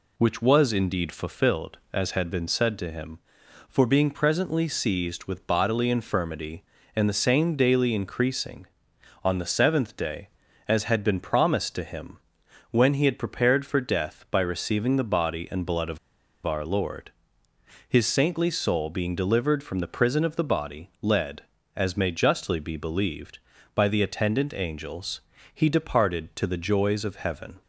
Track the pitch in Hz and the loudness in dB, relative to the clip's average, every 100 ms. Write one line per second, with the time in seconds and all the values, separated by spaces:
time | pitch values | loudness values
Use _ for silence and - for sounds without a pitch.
0 | _ _ 113 - 120 147 135 104 95 90 | _ _ 2 4 4 6 4 2 0 0
1 | 82 - 87 - 131 85 80 - _ 98 | -4 -4 -8 0 2 2 -4 -14 _ -4
2 | 92 95 87 90 85 - 117 107 87 80 | -2 -2 -2 -4 -4 0 0 0 -6 -6
3 | 80 80 _ _ _ - - - 120 139 | -10 -14 _ _ _ -20 -4 2 4 4
4 | 147 - 151 156 185 165 165 - 120 92 | 2 2 0 2 -2 -2 -2 -2 0 0
5 | 87 85 - 90 - 87 101 117 120 123 | -2 -6 -6 -8 0 2 2 2 0 0
6 | 110 98 85 78 78 80 _ _ _ - | 0 -2 -2 -6 -8 -10 _ _ _ 0
7 | 104 101 - 131 170 147 127 127 123 110 | 0 2 2 2 2 2 4 4 2 0
8 | 98 - 127 131 - - 92 _ _ _ | -4 0 -2 0 -8 -12 -18 _ _ _
9 | - - 95 92 87 - 131 160 113 - | -20 -4 0 0 -2 2 4 2 -2 -4
10 | 80 76 - _ _ _ - 110 - 113 | -6 -6 -14 _ _ _ 0 0 2 2
11 | 104 95 - 120 165 120 - - 82 78 | 2 0 0 2 2 0 -2 -6 -8 -10
12 | 76 - _ _ _ - _ 113 131 139 | -10 -18 _ _ _ -20 _ 4 4 4
13 | 143 - 110 - 123 135 139 139 127 90 | 2 0 -8 2 2 2 2 -2 0 -2
14 | 78 - - 98 90 87 - 107 120 135 | -2 -8 -2 0 0 -2 -2 0 2 0
15 | 117 92 82 82 - 92 87 85 82 78 | 2 0 0 -4 -4 -4 0 -2 -2 -6
16 | _ _ _ _ 87 76 76 101 80 - | _ _ _ _ -4 -2 -2 -2 -2 -6
17 | - _ _ _ _ _ _ - _ 123 | -14 _ _ _ _ _ _ -20 _ 2
18 | 110 - 156 165 170 - - 85 78 92 | 2 0 0 0 -2 -2 -2 -2 -2 -4
19 | 90 87 92 113 135 147 - 95 87 - | -4 -2 2 2 2 -2 -2 -4 -4 0
20 | 123 147 160 - 147 85 73 73 87 _ | 2 2 -2 -2 -2 -2 -2 -12 -16 _
21 | 107 101 73 73 _ _ _ - 95 92 | 0 2 0 -10 _ _ _ -2 -2 0
22 | 92 85 127 160 - 82 78 78 80 85 | -2 2 2 2 -2 -4 -2 -6 -4 -2
23 | 101 73 76 - _ _ _ - 104 104 | -2 -4 -14 -20 _ _ _ 0 2 2
24 | 98 - 107 113 143 95 87 78 78 82 | 0 0 0 0 -2 -4 -6 -6 -10 -10
25 | - - _ _ - - 156 156 160 127 | -10 -12 _ _ -20 0 2 2 0 2
26 | 101 85 80 - 92 87 90 101 101 104 | 2 0 -8 -6 -4 -2 0 0 2 -2
27 | 104 - 87 78 - 92 | -4 -6 -6 -6 -12 -18